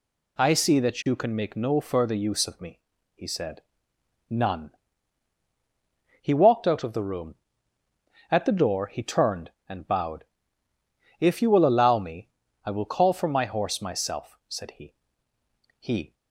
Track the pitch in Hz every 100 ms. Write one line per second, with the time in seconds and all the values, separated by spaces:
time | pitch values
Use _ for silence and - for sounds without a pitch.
0 | _ _ _ - 131 160 - 143 120 -
1 | 135 120 123 110 104 110 123 147 - 127
2 | 117 107 104 101 - - 85 - _ _
3 | _ _ 87 - 82 80 _ _ _ _
4 | _ _ _ 117 113 85 76 _ _ _
5 | _ _ _ _ _ _ _ _ _ _
6 | _ _ - 143 202 233 185 156 123 110
7 | 98 92 80 - _ _ _ _ _ _
8 | _ _ _ 165 - 196 127 95 101 -
9 | - - 127 92 80 _ _ 92 - 98
10 | 82 78 _ _ _ _ _ _ _ _
11 | _ _ 170 170 233 202 151 120 120 117
12 | 87 82 - _ _ _ - 101 104 -
13 | 185 180 170 139 117 107 98 - 98 90
14 | - 78 - _ _ - - - 120 _
15 | _ _ _ _ _ _ _ _ - 110
16 | 73 _ _